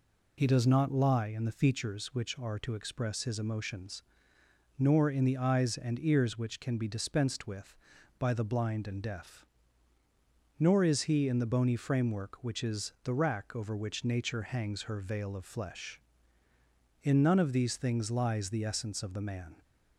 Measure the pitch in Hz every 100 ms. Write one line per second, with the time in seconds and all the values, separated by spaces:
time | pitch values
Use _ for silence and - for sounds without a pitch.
0 | _ _ _ - 139 131 120 131 139 135
1 | 139 127 107 110 113 - 143 127 113 101
2 | - 127 113 - 117 104 - 107 - -
3 | 113 - 127 107 110 110 - 98 95 -
4 | _ _ _ _ _ _ _ - 135 156
5 | 147 135 131 131 127 131 123 - 120 117
6 | 160 147 120 107 113 - - 117 110 110
7 | - 156 135 - - 98 - - _ -
8 | _ _ 127 120 110 120 113 110 104 98
9 | 107 92 - - _ _ _ _ _ _
10 | _ _ _ _ _ _ 160 196 175 139
11 | - 151 135 123 117 123 123 117 - 135
12 | 120 104 98 - 120 104 117 104 - _
13 | - 123 160 107 - 120 104 104 107 -
14 | 120 120 - 117 104 127 107 101 - 104
15 | 95 107 101 98 - - 92 - - -
16 | _ _ _ _ _ _ _ _ _ _
17 | 143 139 147 190 156 127 123 - 127 117
18 | 107 120 120 110 95 110 107 - 110 101
19 | 101 98 104 95 87 78 _ _ _